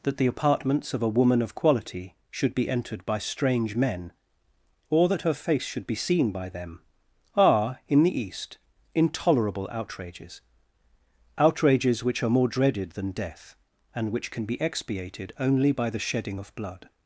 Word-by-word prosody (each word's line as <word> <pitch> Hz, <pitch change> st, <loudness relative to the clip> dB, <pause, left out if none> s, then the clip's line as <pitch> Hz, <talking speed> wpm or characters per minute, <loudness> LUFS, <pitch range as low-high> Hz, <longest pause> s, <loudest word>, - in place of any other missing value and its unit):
That 140 Hz, -, -2 dB
the 130 Hz, -, +3 dB
apartments 145 Hz, +2 st, 0 dB
of 120 Hz, -, -3 dB
a 115 Hz, -, +2 dB
woman 125 Hz, +1 st, +4 dB
of 115 Hz, -, -5 dB
quality 100 Hz, -, 0 dB, 0.2 s
should -, -, -1 dB
be 125 Hz, -, 0 dB
entered 120 Hz, -4 st, -4 dB
by 110 Hz, -1 st, -2 dB
strange 120 Hz, -3 st, -1 dB
men, 105 Hz, -9 st, -1 dB, 0.8 s
or 160 Hz, +4 st, +5 dB
that 190 Hz, -2 st, -1 dB
her 165 Hz, -3 st, +1 dB
face 145 Hz, -1 st, -1 dB
should -, -, -7 dB
be 115 Hz, -, -3 dB
seen 160 Hz, -, +2 dB
by 95 Hz, -1 st, -7 dB
them, 90 Hz, -2 st, -11 dB, 0.5 s
are, 110 Hz, +4 st, +4 dB
in 145 Hz, +1 st, +6 dB
the 175 Hz, -6 st, +2 dB
East, 95 Hz, -5 st, -9 dB, 0.4 s
intolerable 140 Hz, -, +2 dB
outrages, 95 Hz, -6 st, -10 dB, 1.0 s
outrages 135 Hz, -7 st, +4 dB
which 125 Hz, 0 st, -1 dB
are 115 Hz, -, +1 dB
more 125 Hz, +1 st, +4 dB
dreaded 115 Hz, -9 st, 0 dB
than 95 Hz, -1 st, -5 dB
death, 95 Hz, -, -9 dB, 0.4 s
and 110 Hz, -2 st, -4 dB
which 120 Hz, -, -4 dB
can 115 Hz, -, -5 dB
be 120 Hz, +3 st, -5 dB
expiated 95 Hz, -, -5 dB
only 135 Hz, +1 st, +3 dB
by 120 Hz, -3 st, -2 dB
the 110 Hz, -, -5 dB
shedding 100 Hz, -2 st, -3 dB
of 100 Hz, +1 st, -13 dB
blood. 95 Hz, -4 st, -10 dB
120 Hz, 165 wpm, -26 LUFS, 100-135 Hz, 1.0 s, in